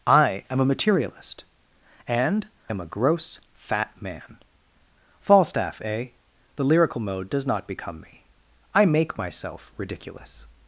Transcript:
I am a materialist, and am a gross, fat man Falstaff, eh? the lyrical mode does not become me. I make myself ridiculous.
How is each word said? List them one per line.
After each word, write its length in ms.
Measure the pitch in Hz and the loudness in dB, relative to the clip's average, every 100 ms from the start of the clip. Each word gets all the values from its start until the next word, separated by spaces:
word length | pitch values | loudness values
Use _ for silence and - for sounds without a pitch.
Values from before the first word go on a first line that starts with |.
| - | 4
I 360 | 143 127 98 - | 4 4 -2 -6
am 100 | 131 | -2
a 60 | |
materialist, 800 | 131 135 214 190 107 - - - - _ _ _ _ _ - | 0 2 2 2 0 -8 -16 -16 -20 _ _ _ _ _ -2
and 400 | 120 135 208 - _ - | 0 2 0 -4 _ -8
am 140 | 101 | -8
a 60 | 85 | -6
gross, 540 | 104 131 165 - - _ | -2 0 0 -4 -10 _
fat 360 | _ - 107 107 - | _ -4 -4 -4 -8
man 380 | 95 78 - 110 _ _ _ _ _ _ _ _ | -10 -10 -16 -20 _ _ _ _ _ _ _ _
Falstaff, 600 | - 202 175 123 87 - | 6 6 6 0 -2 -4
eh? 240 | 107 110 123 _ _ _ _ | -6 -4 -6 _ _ _ _
the 100 | - | -2
lyrical 360 | 135 165 165 127 | 2 4 4 0
mode 280 | 104 95 95 | -4 -4 -4
does 160 | 139 | -4
not 220 | 135 104 - | -2 -2 -4
become 340 | 95 - 82 | -10 -10 -12
me. 240 | - - _ _ _ _ _ | -16 -20 _ _ _ _ _
I 120 | 196 | 2
make 320 | 196 151 139 - | 4 4 0 -4
myself 540 | 92 - 90 76 - - | -6 -6 -8 -12 -16 -10
ridiculous. 680 | 95 - - 90 - - - - | -8 -8 -10 -14 -16 -18 -20 -20